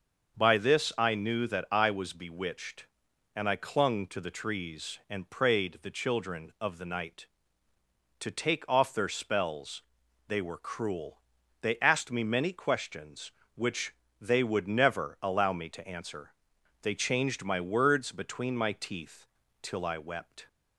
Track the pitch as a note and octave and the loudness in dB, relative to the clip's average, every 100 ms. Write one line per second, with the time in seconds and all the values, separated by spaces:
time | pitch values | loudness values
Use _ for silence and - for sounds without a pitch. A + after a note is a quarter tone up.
0 | _ _ _ - A2+ A2 A#2 D3+ - - | _ _ _ 4 6 6 6 4 4 2
1 | A2+ G#2+ G#2 A#2 A#2+ G2 - G#2 G#2+ G2 | 2 2 0 0 0 -2 0 4 4 2
2 | F#2 E2+ F2 E2+ F2+ - - - - _ | -6 -8 -12 -6 -6 -6 -12 -14 -20 _
3 | _ _ _ G#2+ G#2 G2 - D3 C#3+ G#2+ | _ _ _ -4 -2 -2 0 2 4 2
4 | F#2+ - F2 - A2+ G#2 E2+ D#2 - - | -4 -8 -8 -6 -4 -4 -6 -10 -12 -12
5 | _ G2+ F2 - C3 A2 F#2 - G2 - | _ -10 -8 2 4 4 2 -6 -12 -6
6 | C3 A#2 F#2 E2 D#2+ _ G#2 E2+ F2 F2 | -2 -2 -2 -8 -10 _ -6 -6 -6 -6
7 | E2 - - _ _ _ _ _ _ _ | -6 -12 -20 _ _ _ _ _ _ _
8 | _ _ A2+ - D3+ E3 - B2+ C3+ - | _ _ -8 -2 0 -2 2 4 4 2
9 | F#2+ - - G#2 F2 D2+ C#2 - _ _ | -2 -4 0 0 0 -4 -10 -14 _ _
10 | _ _ _ G#2 F2 E2 - - A2 F2+ | _ _ _ -4 -4 -8 -8 -4 -2 -2
11 | D2 - _ _ _ _ A2 A#2 C#3+ D#3 | -6 -14 _ _ _ _ -2 4 4 4
12 | - B2 A2 A#2+ E3 F#3 - B2+ - E2 | 0 -2 2 2 0 -2 -2 -2 -2 -12
13 | D2+ D2 - _ _ - A#2 - - _ | -14 -14 -16 _ _ -2 -2 -2 -8 _
14 | _ _ G#2 B2 A#2+ G#2 F#2 A2 C3+ G2+ | _ _ 2 2 4 2 2 6 6 4
15 | D2 - G2 F#2+ G2 F2+ E2 - F#2+ F2 | -6 -4 0 4 2 2 -6 -10 -10 -10
16 | - D2+ D2 _ _ _ _ _ G#2+ G#2 | -10 -12 -16 _ _ _ _ _ -4 -2
17 | - B2+ C3+ - G2 F#2 F2+ A2 C#3 C#3+ | 0 2 0 -2 -2 -2 0 4 4 4
18 | B2 F#2 F#2+ - B2 B2 A2 G2 - F#2+ | 0 -10 -10 -6 -4 0 -2 -2 -8 -10
19 | D2+ - - _ _ _ - G2 F2 E2 | -10 -20 -20 _ _ _ -8 -4 -4 -4
20 | D#2 E2+ - - - _ _ | -6 -8 -10 -20 -20 _ _